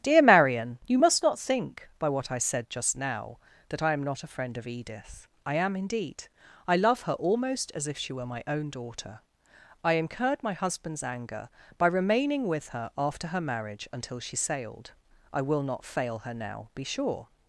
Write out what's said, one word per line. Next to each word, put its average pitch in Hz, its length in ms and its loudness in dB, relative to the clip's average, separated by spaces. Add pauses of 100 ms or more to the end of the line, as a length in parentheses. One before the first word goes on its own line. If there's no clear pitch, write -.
"Dear 302 200 8
Marian, 131 640 8
you 254 100 4
must 330 260 6
not 320 160 4
think - 480 -4 (120)
by 156 100 0
what 135 240 -2
I 127 60 -2
said 120 320 -2
just - 260 -4
now, 117 420 -6 (300)
that 147 140 -4
I 156 100 4
am 143 100 0
not 139 220 -4
a 147 80 -14
friend 123 240 -6
of 117 100 -8
Edith. 120 640 -12 (160)
I 143 120 -2
am, 190 200 0
indeed. 190 480 -4 (420)
I 175 120 4
love 226 240 4
her 160 120 -2
almost 240 600 0
as 143 120 -4
if 147 120 -6
she - 160 -8
were 127 120 -6
my 120 220 -6
own 151 220 -2
daughter. 117 500 -10 (640)
I 165 100 4
incurred 233 480 0
my 208 120 -2
husband's 165 500 -4
anger 120 460 -8 (280)
by 175 100 6
remaining 226 600 2
with 156 220 -2
her 117 260 -6
after 143 320 -2
her 180 140 -2
marriage 110 500 -6
until 123 280 -8
she - 180 -8
sailed. 123 540 -6 (420)
I 143 80 0
will 143 200 2
not 135 240 -4
fail 120 340 -4
her 120 140 -10
now, 110 400 -8
be 135 100 -8
sure. 190 440 -4 (220)